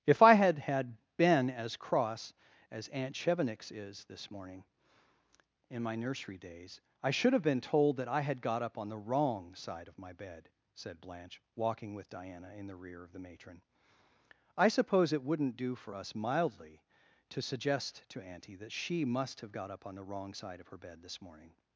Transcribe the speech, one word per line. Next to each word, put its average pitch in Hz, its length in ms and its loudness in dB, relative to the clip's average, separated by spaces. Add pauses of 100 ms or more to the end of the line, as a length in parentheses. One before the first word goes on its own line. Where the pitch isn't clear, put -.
If 147 160 10
I 226 100 12
had 190 260 6
had 135 380 -2 (180)
been 160 360 6
as 117 260 -6
cross 117 560 -2 (380)
as 110 160 -8
aunt 135 280 -6
Chevenix 160 560 0
is 101 340 -12
this - 260 -16
morning 95 320 -12 (1040)
in 117 140 -4
my 113 120 -2
nursery 113 420 -6
days, 87 440 -16 (220)
I 135 80 2
should 240 220 4
have 233 100 2
been 139 180 4
told 147 360 4
that 127 100 -4
I 135 140 0
had 139 200 -2
got 120 220 -2
up 117 160 -6
on 104 100 -6
the 107 80 -6
wrong 107 560 0
side 85 340 -10
of 87 120 -18
my 92 120 -12
bed," 85 380 -14 (240)
said 85 280 -14
Blanche, 90 380 -14 (160)
walking 113 380 -2
with 101 160 -12
Diana 92 440 -12
in 104 120 -12
the 98 100 -12
rear 90 280 -14
of 87 100 -20
the 92 60 -12
matron." 87 420 -16 (960)
I 190 120 6
suppose 185 440 4
it 143 100 0
wouldn't 139 320 0
do 127 200 -4
for 104 200 -14
us 98 220 -10
mildly 107 680 -2 (480)
to - 140 -6
suggest - 680 -4
to - 120 -12
auntie 92 340 -14
that 104 180 -14
she 170 320 -2
must 127 360 -2
have 104 120 -12
got 98 200 -8
up - 140 -14
on 95 100 -10
the 98 80 -12
wrong 98 320 -8
side 90 260 -12
of 90 80 -20
her - 80 -16
bed 85 260 -16
this - 180 -14
morning. 80 320 -20 (220)